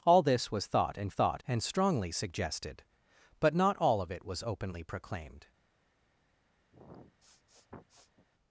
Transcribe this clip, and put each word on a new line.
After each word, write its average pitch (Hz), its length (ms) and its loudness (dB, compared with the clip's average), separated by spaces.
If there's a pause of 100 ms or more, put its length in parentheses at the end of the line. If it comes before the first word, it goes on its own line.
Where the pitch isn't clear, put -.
All 175 200 8
this 131 280 2
was 104 140 -2
thought - 320 0
and 101 160 -6
thought - 360 0
and 117 160 -2
strongly 156 480 0
suggested; 85 720 -6 (560)
but 156 160 4
not 190 240 2
all 113 240 2
of 87 80 -6
it 90 120 -8
was 90 200 -8
openly 92 400 -6
proclaimed. 80 640 -10 (3000)